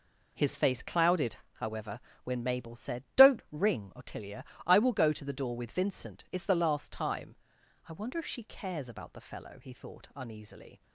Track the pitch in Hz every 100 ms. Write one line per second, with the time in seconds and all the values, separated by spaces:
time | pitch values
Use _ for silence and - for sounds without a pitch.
0 | _ _ _ - 147 - 139 127 - 170
1 | 165 180 120 - - - 113 110 104 110
2 | - - - 123 123 127 120 117 - 123
3 | - - 269 254 - 151 208 131 98 -
4 | - 131 104 104 - - - 185 247 208
5 | 156 151 139 135 127 120 120 - 196 -
6 | 107 98 - 180 - 175 170 147 - -
7 | 151 - 107 - _ _ _ _ - 160
8 | 233 330 - - 214 - 190 170 127 104
9 | - 113 - 98 - - 135 123 117 -
10 | - 139 123 107 104 92 95 90 _